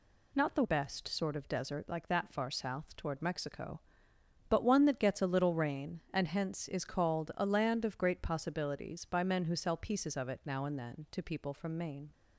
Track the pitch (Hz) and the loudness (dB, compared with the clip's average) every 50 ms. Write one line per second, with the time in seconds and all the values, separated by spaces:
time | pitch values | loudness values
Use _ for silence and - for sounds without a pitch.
0 | _ _ _ _ _ _ - 269 277 - - 311 247 - 160 147 143 - - - | _ _ _ _ _ _ 2 2 2 2 4 2 2 4 4 2 2 0 -6 -10
1 | - - - - 165 151 143 147 135 - 143 120 131 - 143 147 196 - 180 165 | -8 -6 -2 0 0 0 0 -2 -4 -2 -2 -2 -2 -2 -6 -6 -4 -4 -6 -6
2 | - _ 175 175 208 - - - 131 131 - - - 127 127 143 151 - - - | -2 _ 0 0 0 -2 -4 -4 -4 -2 -4 -4 -4 -4 -6 -6 -8 -12 -16 -6
3 | - 151 139 135 156 170 180 - - 147 - - - 160 160 156 _ _ _ - | -4 -4 -4 -2 -2 -2 -2 -2 -6 -8 -8 -8 -8 -8 -10 -12 _ _ _ -20
4 | _ _ _ _ _ _ _ _ - - 220 - - 240 262 277 285 294 277 - | _ _ _ _ _ _ _ _ 0 2 2 4 6 6 8 8 8 6 6 6
5 | - 202 190 - 196 180 175 185 180 180 165 160 156 147 139 135 139 151 170 165 | 4 4 4 4 0 4 4 4 4 4 4 4 0 0 0 -4 -6 -8 -10 -12
6 | _ _ - 190 185 156 160 202 196 190 196 - - - - 180 - - - 190 | _ _ 0 0 0 2 0 0 0 -2 -4 -8 -6 -4 -4 -4 -4 -2 0 2
7 | 175 165 160 160 156 - - - 202 202 202 208 220 226 233 226 220 220 - - | 2 2 2 0 -2 -4 -2 -2 0 2 4 4 4 2 2 0 -2 -4 -2 2
8 | 185 180 180 - - - 165 156 - 170 147 160 147 143 143 143 - - 165 170 | 2 2 2 0 -2 -2 -2 -2 -2 -4 -2 -2 -2 -2 -4 -4 -6 -10 -8 -10
9 | - _ - 175 180 185 185 185 175 160 170 170 - 180 165 - - - 208 196 | -8 _ 0 0 2 2 2 0 2 0 -2 0 0 0 -2 -2 -2 -4 -4 -2
10 | - 160 - 143 127 123 131 - _ 151 135 135 139 143 147 135 120 120 117 - | -2 -4 -4 -4 -4 -4 -6 -8 _ -4 -4 -2 -2 -2 -4 -6 -6 -8 -10 -12
11 | 151 _ - 196 165 - 165 143 - 147 139 - - 165 160 165 175 160 139 143 | -14 _ -8 -8 -6 -4 -6 -6 -4 -8 -8 -6 -6 -6 -4 -4 -4 -6 -6 -10
12 | 147 147 - _ _ _ _ | -12 -16 -18 _ _ _ _